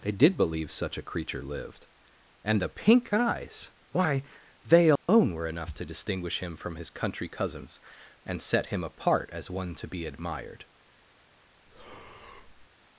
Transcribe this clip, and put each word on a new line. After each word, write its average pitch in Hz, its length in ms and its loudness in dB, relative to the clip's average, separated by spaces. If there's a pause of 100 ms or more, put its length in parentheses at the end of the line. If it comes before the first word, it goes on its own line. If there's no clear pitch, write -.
They 104 100 -2
did 131 260 6
believe 80 340 2
such - 260 0
a 76 60 -8
creature 76 380 -6
lived. 67 460 -8 (560)
And 107 180 2
the 87 80 -2
pink - 440 4
eyes! 214 580 -2 (200)
Why, 151 320 2 (400)
they 170 260 6
alone 151 440 4
were 82 140 -4
enough 80 280 -6
to 90 100 -6
distinguish 87 540 -4
him 87 160 -6
from 85 200 -8
his 80 140 -6
country - 380 -4
cousins, 76 520 -6 (460)
and 90 160 -4
set - 260 2
him 92 160 -2
apart 85 500 0
as 85 160 -8
one 92 260 -4
to - 120 -8
be 82 180 -6
admired. 71 600 -8 (2250)